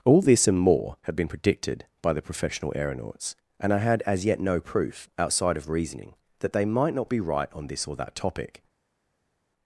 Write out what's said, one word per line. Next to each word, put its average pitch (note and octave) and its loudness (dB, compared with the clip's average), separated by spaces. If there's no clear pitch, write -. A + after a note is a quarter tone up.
All D3+ 8
this B2 6
and F#2+ 4
more E2 4
had D#2+ -6
been E2+ -2
predicted - -2
by E2 0
the D2+ -2
professional - -6
aeronauts, C2 -6
and G2+ 0
I G2+ 2
had A2+ 2
as G2 0
yet G#2 2
no F#2 0
proof - -4
outside E2+ 0
of D2 -10
reasoning D#2 -6
that G2 -4
they G2+ 0
might B2 -2
not B2+ -6
be A#2+ -2
right D2+ -2
on D2+ -10
this C#2 -8
or C#2+ -8
that C2 -10
topic. - -6